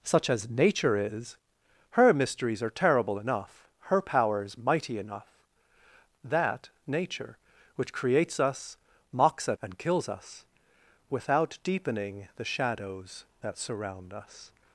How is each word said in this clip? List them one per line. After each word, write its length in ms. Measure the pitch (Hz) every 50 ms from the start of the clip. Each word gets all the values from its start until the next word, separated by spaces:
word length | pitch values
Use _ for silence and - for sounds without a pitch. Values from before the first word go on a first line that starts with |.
| _
Such 260 | - - 160 - -
as 200 | 127 110 98 117
nature 480 | 117 123 151 214 196 - - 135 107
is, 400 | 101 101 107 107 110 120 - - _ _ _ _ _ _ _ _ _ _ _
her 220 | - 233 247 247 185
mysteries 500 | 139 131 - - - 131 117 110 98 120
are 80 | 110
terrible 480 | _ - 185 180 143 123 110 104 101 101
enough, 480 | 104 127 127 101 95 - - - - _ _ _ -
her 160 | - 190 196
powers 560 | 190 - - 131 117 107 104 104 101 101 -
mighty 400 | - 113 135 156 160 - - 120
enough, 300 | 104 98 104 101 101 - _ _ _ _ _ _ _ _ _ _ _ _ - - - _ _ _ _ -
that 460 | 123 139 165 165 110 - 127 - - _ _ _
nature 500 | - 135 165 185 - - - - 120 113 _ _ _ _ _ - _ _
which 180 | - 127 - -
creates 460 | - - 127 123 147 175 170 - -
us, 380 | 139 139 135 - - - - _ _ _ _ _ _ _
mocks 360 | - 123 135 156 - - -
at 120 | - 107 -
and 160 | - 98 92 -
kills 300 | - 165 180 175 - -
us, 360 | 101 101 - - - - - _ _ _ _ _ _ _ _ _ _ _ _ _
without 500 | 139 120 - - 139 151 165 156 - - _
deepening 640 | 185 190 185 - 135 117 107 101 101 98 101 101 - _
the 80 | - 117
shadows 800 | - - - 135 120 113 101 104 98 95 95 92 92 - - - _ _ _
that 180 | - 107 98 -
surround 540 | - - 120 101 104 98 95 92 92 90
us. 400 | 98 104 - - - - - - _ _ _ _